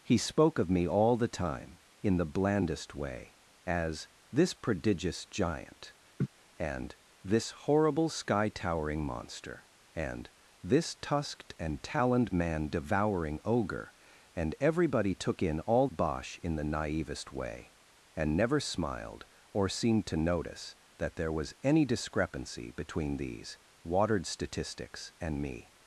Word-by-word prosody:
He 125 - +6
spoke 155 - +5
of - - +2
me 90 -1 +4
all 110 +6 +6
the 120 0 +2
time, - - -5 0.2
in 95 -4 +3
the 90 - +2
blandest 95 -1 0
way, 70 -3 -8 0.3
as 85 -3 -2 0.2
"this 170 +10 +5
prodigious 105 -6 0
giant," - - -4 0.6
and 65 -2 -5 0.3
"this 110 +3 +2
horrible 155 +2 +4
sky 105 -8 +1
towering 80 -5 -2
monster," 60 -3 -9 0.3
and - - -6 0.3
"this 150 +6 +3
tusked 145 -1 -3
and 75 -4 -4
taloned 125 -3 +3
man 80 -3 0
devouring 85 0 0
ogre", 115 -2 0 0.4
and 80 -2 -2
everybody 145 - +4
took - - -2
in 80 0 0
all 115 - +5
bosh 80 - -2
in 80 -2 -3
the 75 - -3
naivest 75 0 -3
way, - - -8 0.4
and 75 -1 +1
never 120 - +4
smiled 80 - -4 0.3
or 100 -3 +2
seemed 110 -1 +3
to - - -2
notice 85 +2 -1 0.2
that - - -4
there 80 -1 -2
was 75 -2 -3
any 150 +3 +6
discrepancy 65 - -2
between 70 +3 -4
these 65 -3 -8 0.3
watered 95 +1 +3
statistics - - -6
and 75 -4 -3
me. 70 -4 -8
90 Hz, 130 wpm, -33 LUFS, 75-115 Hz, 0.6 s, He